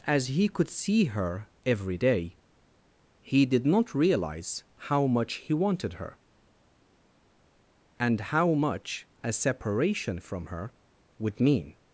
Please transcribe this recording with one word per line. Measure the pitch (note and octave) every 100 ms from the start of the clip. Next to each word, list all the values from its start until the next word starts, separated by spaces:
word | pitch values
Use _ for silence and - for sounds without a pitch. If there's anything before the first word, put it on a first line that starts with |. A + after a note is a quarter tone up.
| -
As | D3 C3
he | C#3+ G#3
could | - D#3+
see | - - A3
her | D#3 G#2 F2+ F#2 - _
every | B2+ A2 F#2+ F2+
day, | B2+ G#2+ E2+ - _ _ _ _ _ _ _ _
he | - C3+
did | C3+ B2+
not | C3+ G3+ A#3
realize | C3+ E3+ C#3 D#2+ D#2+ E2+ - _
how | _ - C#3+ C#3
much | A#2+ A#2
he | - -
wanted | D#3 G3 F3+ G2
her, | E2+ D#2+ - _ _ _ _ _ _ _ _ _ _ _ _ _ _ _ _ _ _
and | A#2+ A2
how | G2+ D#3 F3
much | D3+ D3 F#2+ - - - _
a | A#2
separation | - C3+ - - G#2 F3 G#3 - F2+
from | - F#2 E2+
her | F2 G#2 _ _ _ _ _
would | A2 -
mean. | C3 B2+ D2 - _